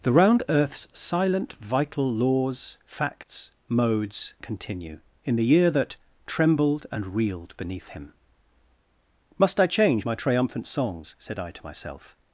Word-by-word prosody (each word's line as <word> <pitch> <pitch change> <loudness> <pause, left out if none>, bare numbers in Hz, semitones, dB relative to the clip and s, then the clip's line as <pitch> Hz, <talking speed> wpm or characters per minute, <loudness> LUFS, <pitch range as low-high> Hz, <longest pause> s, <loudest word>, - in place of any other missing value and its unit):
The 125 - +3
round 200 - +7
earth's 145 -2 +1
silent, 190 +2 0
vital 130 +4 0
laws, 130 +2 0
facts, - - -6 0.2
modes 110 -3 0
continue. 80 -4 -8 0.3
In 120 - +1
the 115 -1 +2
year 170 +7 +6
that 140 -4 -1 0.3
"trembled 150 -2 +3
and 100 -3 -6
reeled 95 -6 -2
beneath 90 0 -8
him": 70 0 -14 1.3
Must 195 0 +4
I 190 - +8
change 180 - +3
my 115 -1 -2
triumphant 125 -2 0
songs? 95 - -4
said - - -9
I - - -7
to - - -16
myself. - - -11
130 Hz, 135 wpm, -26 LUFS, 105-150 Hz, 1.3 s, I